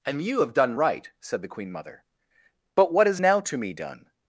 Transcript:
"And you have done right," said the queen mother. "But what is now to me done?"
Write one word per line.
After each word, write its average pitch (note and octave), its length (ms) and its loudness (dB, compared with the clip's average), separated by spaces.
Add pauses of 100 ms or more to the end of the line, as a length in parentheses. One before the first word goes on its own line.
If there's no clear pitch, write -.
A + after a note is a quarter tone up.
"And C#3+ 200 -6
you A#3+ 180 -2
have A#2+ 140 0
done B2 240 2
right," C#3 340 -2 (100)
said G2+ 220 -6
the F#2 60 -12
queen G2 240 -10
mother. D#2+ 320 -14 (720)
"But F#3 160 4
what G#3 160 6
is F#3+ 120 0
now F#3 220 4
to F#3+ 180 -6
me G#2 160 -6
done?" C#2+ 380 -14 (180)